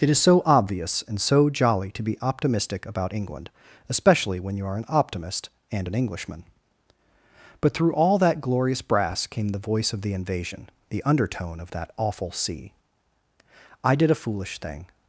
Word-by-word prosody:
It 145 - +4
is 150 - +5
so 180 +4 +8
obvious 100 - +3
and 105 -4 -5
so 145 +6 +5
jolly 115 -9 +1
to 115 - -8
be 110 -1 -3
optimistic 125 -8 -1
about 95 -3 -5
England, 105 -3 -8 0.4
especially 90 -2 +4
when 95 +2 -6
you 100 - -5
are 95 +1 -5
an 115 - -6
optimist 100 - -1 0.2
and 95 -4 -4
an 90 - -6
Englishman. 125 -1 -4 1.2
But 150 - +4
through 165 -1 +2
all 180 +6 +4
that 165 -5 +3
glorious 130 0 0
brass - - 0
came 105 -2 -5
the 100 +2 -5
voice 110 +1 +1
of 100 - -6
the 105 -1 -3
invasion, 95 -2 -6 0.2
the 105 - -5
undertone 95 - 0
of 85 +1 -14
that 85 -2 -9
awful 105 -4 -3
sea. - - -5 1.1
I 130 +2 +5
did 160 +2 +4
a 160 - +2
foolish 100 -5 -6
thing. 75 +5 -11
110 Hz, 175 wpm, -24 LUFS, 95-140 Hz, 1.2 s, so